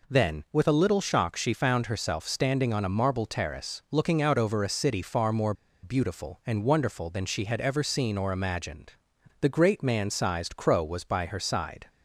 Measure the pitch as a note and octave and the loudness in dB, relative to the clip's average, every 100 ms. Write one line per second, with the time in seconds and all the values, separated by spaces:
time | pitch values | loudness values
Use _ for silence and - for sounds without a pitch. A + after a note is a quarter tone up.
0 | - C3 F2+ D2+ - D3+ D#3 D3+ G3 G3+ | 2 2 2 -2 -2 2 4 4 4 2
1 | - B2+ F2 - - A2 C3+ B2 G#2 G#2+ | 2 2 2 0 -2 0 2 2 0 -4
2 | - D#2+ - - C3+ C3+ B2+ G#2 G2 G2+ | -2 -4 -4 -2 0 2 0 0 0 2
3 | C3 B2 G#2+ - D#2+ C2+ - - _ D3 | 2 0 -4 -4 -4 -6 -10 -12 _ 0
4 | D3 D#3+ D3 C3 A2 G#2+ G2 - C#3+ G#2 | 2 2 4 2 2 0 0 0 0 0
5 | - B2 A2 A2 G#2+ G2+ _ _ F2+ B2+ | -2 0 2 2 0 -2 _ _ -4 0
6 | A2 - D2+ D#2+ - A2 A2 D#3 B2+ - | 0 -4 -12 -8 -2 0 2 2 0 -4
7 | E2+ F#2 F#2 - G2+ A#2 C3+ C#3+ C#3+ - | -6 -4 -4 -4 -2 -2 0 0 -2 0
8 | A#2+ G2+ G2 F#2+ F#2+ F2 - D2+ - _ | 0 0 -2 -2 -2 -4 -6 -12 -18 _
9 | _ _ - _ D3 D3 F3 G#3 C3+ A2+ | _ _ -20 _ -2 4 2 2 0 0
10 | G2+ - G#2 E2+ E2+ - - G#2+ D#2 F2 | -2 -2 -2 -2 -6 -2 2 2 0 -6
11 | - F#2+ E2+ F#2+ - G2+ D#2 - - _ | -4 -4 -2 -6 -4 -4 -4 -10 -20 _